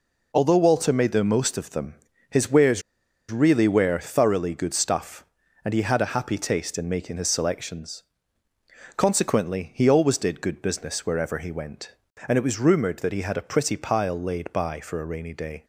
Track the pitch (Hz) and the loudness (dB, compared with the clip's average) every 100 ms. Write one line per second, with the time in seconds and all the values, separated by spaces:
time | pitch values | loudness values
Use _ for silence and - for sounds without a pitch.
0 | _ _ _ 131 139 180 170 160 - 127 | _ _ _ 2 4 6 6 4 2 2
1 | 120 107 104 110 131 - - 78 71 - | 2 2 2 0 0 -6 -6 -8 -8 -14
2 | _ _ _ 135 117 147 143 107 - _ | _ _ _ 0 4 4 6 2 -6 _
3 | _ _ - 113 156 135 110 101 95 85 | _ _ -10 2 4 6 6 4 4 0
4 | - - 113 98 87 85 90 - - 82 | -2 2 4 2 -2 -4 -4 -2 -2 -2
5 | - - _ _ _ _ 107 110 101 123 | -4 -20 _ _ _ _ -4 -2 0 0
6 | 104 123 - 101 - 92 - - 85 90 | 0 -4 -4 -6 -2 -4 -4 -8 -4 -6
7 | - 87 90 - 85 90 - 85 80 - | -6 -6 -4 -2 -2 -4 -10 -12 -14 -16
8 | _ _ _ _ _ _ _ - - - | _ _ _ _ _ _ _ -20 -14 0
9 | 196 202 - 113 87 92 85 - 127 147 | 0 2 0 0 0 -6 -8 2 4 6
10 | 147 127 98 80 95 76 95 - - - | 4 0 -2 -2 -6 -4 -6 -6 -8 -8
11 | - 82 80 78 85 80 76 73 - _ | -4 -4 -4 -6 -6 -8 -10 -14 -18 _
12 | _ - - 127 127 107 139 185 98 85 | _ -18 -2 0 0 0 2 4 0 -2
13 | 92 98 95 98 - 151 - 92 - 113 | -4 -4 -4 -6 -2 -2 -2 -6 -2 -2
14 | 98 87 90 87 82 92 85 76 - 82 | 0 -4 -4 -6 -4 -4 -4 -6 -8 -8
15 | 80 80 82 80 80 76 | -6 -8 -10 -10 -10 -10